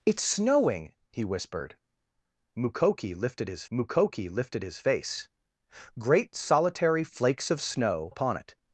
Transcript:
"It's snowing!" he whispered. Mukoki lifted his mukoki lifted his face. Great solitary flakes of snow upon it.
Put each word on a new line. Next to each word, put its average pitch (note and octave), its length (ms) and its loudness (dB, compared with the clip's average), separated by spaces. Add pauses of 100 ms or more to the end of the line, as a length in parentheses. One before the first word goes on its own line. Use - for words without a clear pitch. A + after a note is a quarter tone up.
"It's G#3+ 200 2
snowing!" G3+ 720 2 (160)
he A#2 120 -4
whispered. F2+ 540 -6 (760)
Mukoki A#2+ 580 0
lifted G#2+ 340 -4
his F#2 220 -10
mukoki A#2+ 580 -2
lifted G#2 340 -4
his F#2 180 -10
face. - 500 -2 (680)
Great C#3 380 2
solitary D#3+ 720 2
flakes - 480 0
of D3 100 -2
snow F2+ 480 -2
upon B2 280 -2
it. - 220 -12 (180)